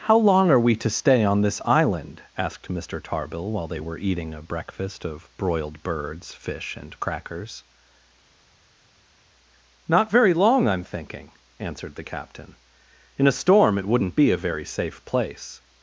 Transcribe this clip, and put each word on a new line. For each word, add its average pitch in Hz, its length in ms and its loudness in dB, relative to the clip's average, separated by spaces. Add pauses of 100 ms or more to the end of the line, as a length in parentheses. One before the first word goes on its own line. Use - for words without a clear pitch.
"How 220 120 6
long 190 320 6
are 135 100 6
we 117 180 4
to 113 120 -2
stay 127 340 4
on 101 180 4
this 101 220 0
island?" 98 600 0 (120)
asked - 360 -8
Mister 85 280 -6
Tarbill, 82 520 -8
while 90 160 -6
they 80 120 -8
were 80 200 -8
eating 85 340 -2
a 78 80 -12
breakfast 85 640 -8
of 78 320 -10
broiled 80 460 -4
birds, 78 500 -8
fish, - 420 -10
and - 240 -16
crackers. 87 680 -8 (2250)
"Not 196 220 2
very 208 240 4
long, 202 340 4
I'm 92 140 2
thinking," 78 520 -12 (260)
answered 82 340 -8
the 82 160 -12
captain. 76 460 -12 (600)
"In 139 120 4
a 135 100 2
storm 165 400 4
it 95 80 -2
wouldn't 104 300 0
be 139 160 4
a 87 160 0
very 78 180 -4
safe - 400 -6
place. - 560 -6 (200)